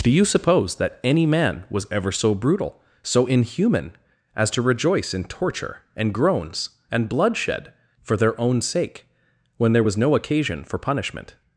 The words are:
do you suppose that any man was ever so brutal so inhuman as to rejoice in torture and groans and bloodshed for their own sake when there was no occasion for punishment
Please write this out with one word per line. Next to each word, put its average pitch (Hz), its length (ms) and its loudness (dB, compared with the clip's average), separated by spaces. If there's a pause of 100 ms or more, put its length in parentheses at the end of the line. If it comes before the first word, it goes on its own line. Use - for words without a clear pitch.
do 120 60 4
you 165 160 6
suppose 165 520 0
that - 260 -4
any 156 240 2
man 151 420 0
was 98 220 -4
ever 98 200 -2
so 107 220 0
brutal 110 480 -2 (220)
so 123 240 2
inhuman 127 680 0 (400)
as 107 160 0
to 123 100 -2
rejoice 127 520 0
in 92 120 -4
torture - 580 -8 (120)
and 110 160 0
groans 110 600 -2 (180)
and 113 200 -2
bloodshed - 640 -2 (280)
for - 140 -2
their 110 240 2
own 120 220 2
sake - 480 -6 (480)
when 113 160 4
there 117 100 4
was 104 160 2
no 139 160 2
occasion 127 500 -2
for - 140 -6
punishment - 600 -6 (200)